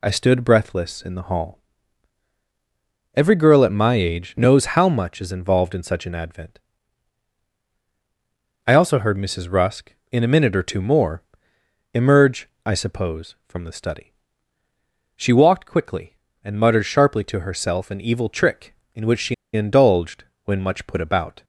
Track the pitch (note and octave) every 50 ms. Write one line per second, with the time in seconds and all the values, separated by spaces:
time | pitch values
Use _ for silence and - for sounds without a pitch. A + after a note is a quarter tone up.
0 | - G#2 - - - B2+ B2+ B2 A#2+ A#2+ A#2 A2 G2+ - - F#2 E2+ - - -
1 | - F#2 F2+ F2+ F2+ - F#2 E2+ D#2+ F2 - _ _ _ _ _ _ _ _ _
2 | _ _ _ _ _ _ _ _ _ _ _ _ _ _ _ _ _ _ _ _
3 | _ _ _ C3 D3 F3+ A3 E3+ D#3 D#3 D3+ C#3 B2+ G2 G2 G#2 G#2+ A#2 B2 A2
4 | F2+ E2+ E2 E2+ F2 - - - A#2 B2 C3+ C#3 - - - E3 F#3 F#3+ D#3+ A2
5 | F#2 E2+ _ - G2 F2 F#2+ F#2 F2 F#2+ F#2+ F2+ F#2 F2 - F2+ E2+ - F#2+ E2
6 | - F2+ E2+ E2+ E2 D#2+ - - D#2+ - _ _ _ _ _ _ _ _ _ _
7 | _ _ _ _ _ _ _ _ _ _ _ _ _ _ _ _ _ _ _ _
8 | _ _ _ _ _ _ _ _ _ _ _ _ _ - B2+ D3+ F3 - D#3 B2
9 | G2+ G#2+ G2+ G2 G2 F#2+ - F#2+ F2+ F2 F#2 F#2 F2+ G2 - - _ _ _ _
10 | _ _ - A#2+ A#2 A#2 C#3 D#3+ D3 A2+ F2+ G2 F2+ - - G2+ F#2 A2 D3 D#3
11 | A2+ D#2 D#2+ D#2+ _ _ _ _ _ _ _ _ _ _ _ _ _ _ _ A#2+
12 | B2 C3+ C#3+ C#3+ C#3 C3+ B2+ - - _ _ _ _ A2 G2+ - - G2 - -
13 | G2 E2+ D#2+ D#2+ E2+ - - _ _ _ _ F2+ F2 E2 - - - E2+ D#2+ -
14 | _ _ _ _ _ _ _ _ _ _ _ _ _ _ _ _ _ _ _ _
15 | _ _ _ _ - - A#2+ B2 D3+ E3+ F#3+ - - _ - E3 - - - E2
16 | E2 - _ _ _ _ _ _ _ G#2 G#2 G#2 A2+ A#2 A2+ A2 G2+ - - D3
17 | C#3+ C#3+ - A2 G2+ - - F#2+ E2+ F#2+ F2+ - - F#2 F2 F2+ F#2 - G2 G2
18 | G2 A#2 A#2 A#2+ A#2 G#2+ - - F3+ F3 - _ - - _ _ _ _ _ A2+
19 | G#2+ A2+ A#2 A2 - - B2 _ _ _ - G#2+ G#2 G#2 G#2+ C3+ C3+ A#2 F#2 F2
20 | E2+ - - _ _ _ _ _ _ - G2+ F#2+ F#2+ F#2+ F#2 - - - - E2+
21 | E2 D#2 G2 F2+ E2+ F2+ _ - _